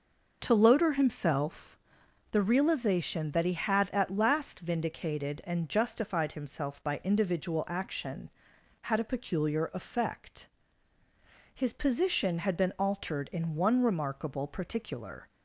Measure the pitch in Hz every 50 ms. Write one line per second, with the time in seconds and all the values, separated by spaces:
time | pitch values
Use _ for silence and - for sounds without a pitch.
0 | _ _ _ _ _ _ _ _ - - 240 208 214 226 254 294 339 320 277 277
1 | 277 247 - - - 175 139 139 147 160 - - - - - _ _ _ _ _
2 | _ _ _ _ _ _ - 208 196 196 240 269 285 311 330 254 - 214 185 180
3 | - - - 170 156 151 143 165 170 175 180 165 - - 196 196 202 196 - 202
4 | 190 - 196 202 214 233 285 311 285 - - - 175 165 170 165 156 160 160 -
5 | - 160 151 147 143 143 147 151 - - 175 170 165 147 - 208 240 - - -
6 | 214 - - 170 156 147 - 151 147 143 - - 151 143 - - _ 147 147 -
7 | - 180 202 208 214 175 175 160 - 175 160 160 - - 170 180 190 - - -
8 | - 139 135 - - - _ _ _ _ _ _ _ _ _ _ - - 226 214
9 | 226 - 262 247 - - 180 156 151 151 147 156 160 - - 185 - - - 240
10 | 226 - - - - - _ - - _ _ _ _ _ _ _ _ _ _ _
11 | _ _ _ _ _ - - - - _ _ - 262 233 - - - 285 240 254
12 | 359 370 - - - 185 170 170 180 202 175 160 190 185 - - 196 196 202 -
13 | - - 156 143 143 - - 165 165 165 156 151 175 208 247 254 247 240 190 160
14 | 147 139 135 - - 139 - 143 143 143 - - 175 - - 226 - - 139 120
15 | 110 95 71 64 - _ _ _